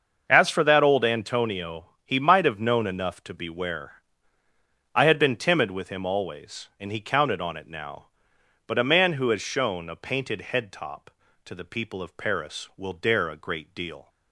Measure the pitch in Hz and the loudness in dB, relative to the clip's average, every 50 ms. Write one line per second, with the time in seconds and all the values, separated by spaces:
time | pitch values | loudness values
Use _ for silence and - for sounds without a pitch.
0 | _ _ _ _ _ - 131 151 185 - - 180 156 147 151 147 147 143 143 127 | _ _ _ _ _ 6 6 6 6 6 2 2 4 6 6 6 8 6 6 4
1 | 117 113 117 113 101 - 127 120 117 113 101 92 85 82 82 82 80 _ _ _ | 4 2 0 0 -2 -2 -2 -2 0 -2 -4 -6 -6 -8 -10 -12 -14 _ _ _
2 | _ _ 131 131 139 160 185 196 165 143 110 98 113 117 120 117 107 98 92 92 | _ _ -4 0 4 6 6 6 6 2 0 0 0 0 2 2 0 -2 -4 -4
3 | 92 90 - - _ - 92 - 90 82 82 85 90 87 85 78 71 71 - _ | -4 -6 -6 -8 _ -16 -12 -10 -10 -10 -6 -6 -6 -6 -6 -8 -10 -16 -20 _
4 | _ _ _ _ _ _ _ _ _ _ _ _ _ _ _ _ _ _ _ 117 | _ _ _ _ _ _ _ _ _ _ _ _ _ _ _ _ _ _ _ 4
5 | 139 160 160 151 151 139 120 - - 175 175 156 120 98 92 95 90 - 98 95 | 6 6 6 4 2 0 0 0 0 0 2 2 2 0 -2 -8 -8 -8 -8 -6
6 | 95 92 95 101 98 85 73 73 - - - - - _ _ _ 101 101 104 113 | -4 -2 -2 -2 -2 -4 -8 -12 -16 -18 -18 -18 -18 _ _ _ -10 -8 -8 -8
7 | 104 - - 139 147 135 - - 90 85 80 78 67 67 80 78 73 71 71 71 | -4 0 2 2 2 2 0 -4 -4 -8 -8 -10 -14 -14 -12 -12 -12 -12 -14 -16
8 | - _ _ _ _ _ _ _ _ _ _ _ _ - - 127 120 131 160 180 | -20 _ _ _ _ _ _ _ _ _ _ _ _ -2 0 0 2 4 4 4
9 | 185 180 160 131 131 120 110 95 - - - 139 131 113 92 87 82 82 82 _ | 4 2 0 -2 0 0 0 0 -2 -6 -2 -2 -2 -2 -2 -4 -8 -10 -12 _
10 | - - 131 135 131 - 110 92 92 - - 127 110 98 - - - 71 71 - | -8 -6 -6 -6 -4 -6 -8 -8 -8 -4 -4 -4 -4 -6 -14 -12 -12 -12 -12 -14
11 | _ - _ _ _ _ _ _ _ - - 87 87 _ - 120 113 - - 95 | _ -20 _ _ _ _ _ _ _ -16 -14 -14 -14 _ -8 -8 -8 -8 -8 -10
12 | 90 82 _ - - 110 101 85 76 76 - - - - _ - 95 95 90 82 | -10 -12 _ -8 -4 -4 -4 -4 -6 -8 -12 -16 -16 -16 _ -10 -10 -10 -10 -2
13 | - 113 113 104 87 80 78 80 - - 85 80 76 _ _ - 87 82 76 69 | 0 2 2 2 0 -2 -6 -12 -8 -8 -8 -8 -8 _ _ -10 -10 -10 -10 -14
14 | - _ _ _ _ _ | -20 _ _ _ _ _